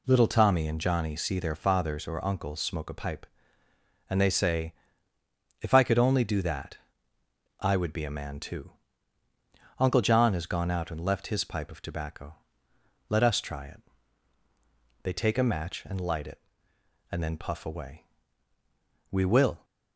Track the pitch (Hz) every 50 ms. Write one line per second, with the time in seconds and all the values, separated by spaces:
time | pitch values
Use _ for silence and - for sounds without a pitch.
0 | _ - 131 120 117 101 - 117 110 101 92 82 78 78 78 80 - 90 87 85
1 | 80 80 76 76 - - 95 90 87 82 78 - - 98 95 92 85 82 76 76
2 | - - 82 78 - 98 98 90 - 73 76 - - - - 82 78 - 80 -
3 | - 92 78 - - _ _ _ _ _ _ _ _ _ _ _ _ _ _ _
4 | _ _ 98 95 98 98 - - 101 90 82 82 80 80 - _ _ _ _ _
5 | _ _ _ _ _ _ _ _ _ _ _ _ - - - 131 127 - 117 117
6 | 120 131 135 131 120 95 107 98 87 85 76 67 - - - - _ _ _ _
7 | _ _ _ _ _ _ _ _ _ _ _ _ - 98 98 92 90 82 78 80
8 | 76 71 73 73 71 71 69 71 - - 87 76 69 - - _ _ _ _ _
9 | _ _ _ _ _ _ _ _ _ _ _ _ _ - _ - 135 131 127 127
10 | 110 - 117 113 120 113 98 87 80 - - 85 87 87 90 85 82 - 82 78
11 | 85 92 98 - - - 113 101 - - - 82 76 - 80 - - - 78 82
12 | 76 73 - - 69 76 80 _ _ _ _ _ _ _ _ _ _ _ _ _
13 | _ _ 107 110 120 120 110 - - - 87 71 71 71 - - _ _ _ _
14 | _ _ _ _ _ _ _ _ _ _ _ _ _ _ _ _ _ _ _ _
15 | _ 92 85 - - 110 110 - 127 123 92 78 78 85 - - - 90 92 95
16 | 90 87 82 78 71 - - _ _ _ _ _ _ _ _ _ _ _ _ _
17 | _ _ - 87 82 80 80 78 - - 82 - - 80 78 82 71 67 71 -
18 | _ _ _ _ _ _ _ _ _ _ _ _ _ _ _ _ _ _ _ _
19 | _ _ - 95 95 92 104 131 143 104 76 - _ _ _ _ _ _ _